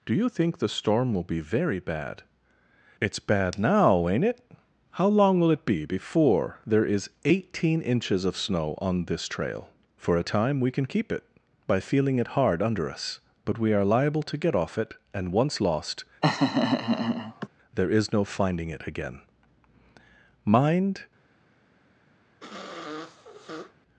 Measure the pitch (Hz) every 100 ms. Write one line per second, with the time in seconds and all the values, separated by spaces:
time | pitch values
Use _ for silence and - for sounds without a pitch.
0 | - 127 240 - 170 - 107 - - 107
1 | 127 98 87 82 78 117 175 95 - 78
2 | 71 - _ _ _ _ _ _ _ _
3 | 107 - - 101 92 98 113 208 156 90
4 | 85 104 208 240 _ - _ _ _ -
5 | 196 208 196 185 165 156 - 87 76 92
6 | - 170 147 87 62 - - 107 82 101
7 | - _ 147 190 - - 165 165 - 123
8 | - 95 92 - - 90 78 - 95 90
9 | 85 82 - - 71 55 - _ _ _
10 | - 85 - 104 120 143 127 135 131 208
11 | - - _ _ _ _ - 95 - 139
12 | 139 131 113 - 123 85 107 101 71 -
13 | - - _ _ - 104 110 104 98 113
14 | 147 151 151 151 170 101 82 - 110 -
15 | _ 101 90 95 143 - 95 76 - -
16 | - _ 156 - 269 - 226 240 - -
17 | 233 233 226 - - _ _ - 90 107
18 | 104 107 101 - 95 87 82 78 - 78
19 | 64 64 _ _ _ _ _ _ _ -
20 | _ _ _ _ - 113 147 175 196 190
21 | - _ _ _ _ _ _ _ _ _
22 | _ _ _ _ - - 190 170 160 156
23 | 165 _ - - - 160 185 _ _